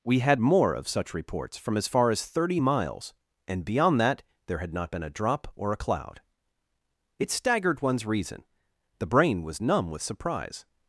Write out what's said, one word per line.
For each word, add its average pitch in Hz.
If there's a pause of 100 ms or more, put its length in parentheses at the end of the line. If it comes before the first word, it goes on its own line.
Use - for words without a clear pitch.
We 127
had 131
more 123
of 62
such -
reports 78
from 107
as 107
far 120
as 107
thirty 175
miles, 123 (340)
and 92
beyond 139
that 127 (240)
there 87
had 87
not 87
been 87
a 78
drop 113
or 104
a 104
cloud. - (960)
It -
staggered 185
one's 127
reason; 107 (540)
the 101
brain 117
was 78
numb 117
with 76
surprise. - (240)